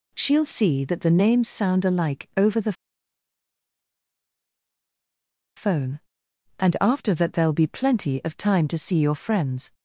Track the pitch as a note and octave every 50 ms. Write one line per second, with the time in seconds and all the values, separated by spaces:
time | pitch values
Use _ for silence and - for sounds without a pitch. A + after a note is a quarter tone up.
0 | _ _ _ - - - C#4+ D4+ D#4 - - - A3+ F3 C#3 C3+ C#3 C3+ F3 E3
1 | - E3 E3+ F3 G3 A3 A#3+ B3 A#3 - - - G#3 F#3 F#3 F#3 F3+ F#3+ F#3 F3+
2 | E3 D3+ C#3 - - _ _ G3 G3 G#3+ G3 A3+ G3 A3 F#3 _ _ _ _ _
3 | _ _ _ _ _ _ _ _ _ _ _ _ _ _ _ _ _ _ _ _
4 | _ _ _ _ _ _ _ _ _ _ _ _ _ _ _ _ _ _ _ _
5 | _ _ _ _ _ _ _ _ _ _ _ - - G#3+ F3 D3 C3 B2+ C#3 D3+
6 | _ _ _ _ _ _ _ _ _ _ _ - F#3+ F3+ D#3+ - - A3 C4+ -
7 | - A3+ F3+ D3 E3+ E3+ - E3+ E3 D#3+ D3+ E3 D#3+ D#3 - - C4 C4+ C4 G#3
8 | - C#3+ C3 C3 - E3 - - - G#3 G3+ F3 D#3 C#3+ E3 D#3+ - - F#3 D#3+
9 | D3 D3 D3+ - - - A3 G3 D3+ C3 B2+ B2+ - - _ _